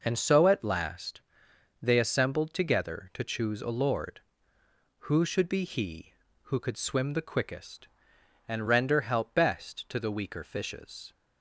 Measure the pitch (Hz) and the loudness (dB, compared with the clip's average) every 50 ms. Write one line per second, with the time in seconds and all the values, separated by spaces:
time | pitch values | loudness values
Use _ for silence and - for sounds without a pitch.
0 | - 117 120 - - - 151 147 170 185 196 - - 104 95 87 82 78 92 - | 0 -2 -2 -2 2 6 6 8 8 8 6 4 2 -2 0 0 -2 -4 -6 -10
1 | - - - - _ _ _ _ _ _ _ _ _ _ _ _ - 120 120 120 | -12 -14 -14 -16 _ _ _ _ _ _ _ _ _ _ _ _ 2 4 4 4
2 | 117 - - 135 131 135 139 156 156 156 - - 180 151 123 98 90 - 82 82 | 4 2 2 2 0 2 2 0 -2 -2 -2 -4 0 2 2 0 2 -2 -8 -8
3 | 92 - _ - 123 - - - 117 107 107 104 - - 117 120 135 143 117 80 | -10 -12 _ -8 -6 -6 -2 -2 -2 -2 -2 -4 -4 -4 -2 0 0 0 0 -2
4 | 76 - _ - _ _ _ _ _ _ _ _ _ _ _ _ _ _ _ _ | -4 -8 _ -16 _ _ _ _ _ _ _ _ _ _ _ _ _ _ _ _
5 | - - 147 160 170 - - 190 180 180 196 190 185 - - 127 107 87 80 80 | -2 2 2 2 2 2 2 0 0 0 0 -2 -2 -2 -2 -4 -4 -4 -6 -12
6 | - _ _ _ _ _ _ _ _ - 139 123 - 123 113 - - - - 131 | -14 _ _ _ _ _ _ _ _ -4 -4 -2 -2 -4 -6 -6 -8 -2 -2 -2
7 | 131 143 143 160 - - - 131 110 - - 82 - - - - - _ _ _ | -2 0 -4 -4 -6 -2 -2 -2 -2 -2 -8 -12 -12 -16 -20 -20 -20 _ _ _
8 | _ _ _ _ _ _ _ _ _ - 113 113 107 107 120 120 127 135 147 151 | _ _ _ _ _ _ _ _ _ -6 -4 -4 2 4 4 4 4 2 0 0
9 | - 104 127 113 110 _ _ 170 170 139 92 - - - - - - _ - 120 | 2 0 -2 -2 -2 _ _ 2 2 2 2 -4 -10 -16 -16 -16 -14 _ -6 -4
10 | 110 110 104 107 101 - - 85 - _ - 101 101 - - - - - - - | -2 -2 -2 -2 -4 -4 -6 -12 -12 _ -6 -6 -6 -6 -10 -12 -14 -16 -18 -18
11 | - - _ _ _ _ _ _ | -18 -20 _ _ _ _ _ _